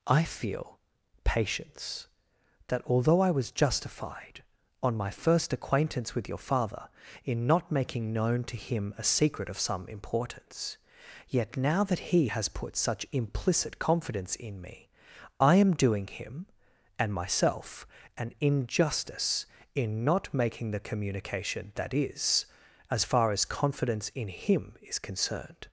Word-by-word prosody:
I 155 - +6
feel, 165 - -6 0.4
Patience, - - -2 0.6
that 125 -1 0
although 140 +9 +5
I 190 - +5
was 135 -9 0
justified, - - -2 0.4
on 125 -3 +1
my 100 -2 -3
first 165 +6 +2
acquaintance 135 -1 0
with - - -3
your - - -6
father, - - -2 0.3
in 120 -2 -2
not 160 +6 +3
making 125 -6 -1
known 115 +2 +1
to 120 - -7
him 105 -2 -4
a 115 - -9
secret 150 +6 +3
of 100 - -8
some 90 -2 -1
importance, 115 +3 -6 0.5
yet 120 -5 -1
now 150 +9 +3
that 190 -4 -2
he 170 -8 +5
has 110 -2 0
put - - -9
such - - 0
implicit 135 - 0
confidence, 130 - 0
in 105 -6 -11
me, 90 - -16 0.5
I 140 +7 +9
am 195 -3 +7
doing 110 -9 +3
him 135 - -11 0.5
and 105 - 0
myself 85 -2 0 0.3
an 120 -1 -6
injustice 145 +2 +1 0.3
in 115 -3 -1
not 175 +6 +2
making 120 -3 -1
the 105 - -2
communication 100 -1 -5
that - - -5
is, - - +2 0.4
as - - +3
far 115 -4 +3
as 100 - +3
confidence 120 -7 -1
in 120 -7 -5
him 90 - -1
is - - -3
concerned. - - -4
120 Hz, 140 wpm, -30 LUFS, 110-150 Hz, 0.6 s, I